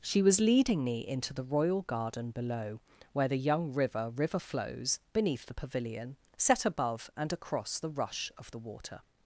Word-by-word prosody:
She 200 Hz, -, +3 dB
was 195 Hz, 0 st, +8 dB
leading 230 Hz, -, +5 dB
me 120 Hz, -2 st, -3 dB
into 130 Hz, -2 st, -3 dB
the 130 Hz, -, -6 dB
royal 155 Hz, +8 st, +1 dB
garden 115 Hz, -3 st, -4 dB
below, 115 Hz, -3 st, -5 dB, 0.3 s
where 140 Hz, -1 st, +2 dB
the 135 Hz, 0 st, 0 dB
young 150 Hz, +3 st, +1 dB
river 130 Hz, -5 st, 0 dB
river 155 Hz, +9 st, -1 dB
flows 140 Hz, -3 st, -2 dB
beneath 190 Hz, -, +1 dB
the -, -, -12 dB
pavilion 125 Hz, -2 st, -7 dB, 0.2 s
set 255 Hz, -2 st, +5 dB
above 120 Hz, -, -1 dB
and 150 Hz, +1 st, -3 dB
across 175 Hz, -, -3 dB
the 160 Hz, -, -5 dB
rush 145 Hz, -, -3 dB
of -, -, -16 dB
the 115 Hz, -, -11 dB
water. 110 Hz, -2 st, -12 dB
135 Hz, 175 wpm, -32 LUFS, 120-165 Hz, 0.3 s, was